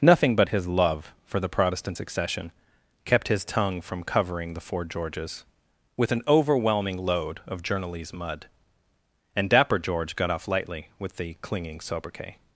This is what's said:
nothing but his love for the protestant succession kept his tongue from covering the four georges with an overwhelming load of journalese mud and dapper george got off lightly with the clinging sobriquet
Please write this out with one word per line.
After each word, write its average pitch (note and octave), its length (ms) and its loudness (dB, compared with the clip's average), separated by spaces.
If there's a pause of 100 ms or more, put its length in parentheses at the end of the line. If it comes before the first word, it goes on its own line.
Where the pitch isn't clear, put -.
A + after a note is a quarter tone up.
nothing D3 320 6
but G2+ 140 4
his F#2 180 0
love F2 460 0 (100)
for - 160 -4
the F2+ 100 -2
protestant F#2 500 0
succession - 560 -6 (540)
kept - 240 2
his G#2 140 2
tongue F#2+ 380 0
from F2+ 220 -8
covering F2 500 0
the E2 80 -8
four F2 240 -4
georges E2 580 -6 (540)
with A#2+ 140 2
an A#2 160 0
overwhelming A2 720 4
load F2 480 -2
of F2 160 -8
journalese F2 500 -4
mud E2 320 -8 (920)
and G2 140 2
dapper A#2 300 4
george E2 360 -4
got F2+ 140 -2
off E2 180 -4
lightly F2+ 420 -4 (100)
with F#2+ 180 -8
the E2+ 240 -6
clinging E2 400 -6
sobriquet - 560 -8 (180)